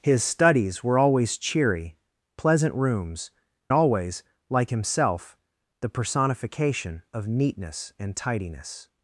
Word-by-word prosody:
His 135 -6 +4
"studies" 125 - +4
were 125 +1 +2
always 130 -5 +4
cheery, 90 - 0 0.4
pleasant 160 -1 +3
rooms, 105 -11 -2 0.4
always, 105 - +2 0.3
like 125 -1 +1
himself, 100 -6 -1 0.4
the 120 - -3
personification 125 - -2
of 110 -2 -6
neatness 110 - -3
and 100 -1 -8
tidiness. 95 - -6
120 Hz, 105 wpm, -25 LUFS, 95-135 Hz, 0.4 s, His